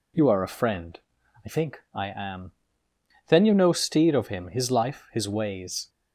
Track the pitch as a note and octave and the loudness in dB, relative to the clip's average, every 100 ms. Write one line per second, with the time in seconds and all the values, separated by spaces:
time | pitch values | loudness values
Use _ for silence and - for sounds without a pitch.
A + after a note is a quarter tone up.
0 | _ - C#3+ G2 F#2 - A#2+ F#2+ E2+ - | _ 2 2 2 -2 -2 -4 -4 -10 -18
1 | _ _ _ _ - D3+ D#3 - _ - | _ _ _ _ -8 -6 -6 -8 _ -10
2 | G2 G2 G2 F#2 F#2 _ _ _ _ _ | -8 -8 -10 -10 -14 _ _ _ _ _
3 | _ _ _ E3 G#3+ G3+ F3+ E3 - D#3 | _ _ _ 4 6 6 4 2 0 2
4 | E3 C#3 G#2 G2 F2+ B2 B2 B2 B2 - | 4 2 -2 -10 -8 -6 0 0 0 -6
5 | - A#2 G2+ G#2 G#2 F#2+ F2+ - - _ | -8 -6 -4 -4 -4 -8 -10 -10 -12 _
6 | _ | _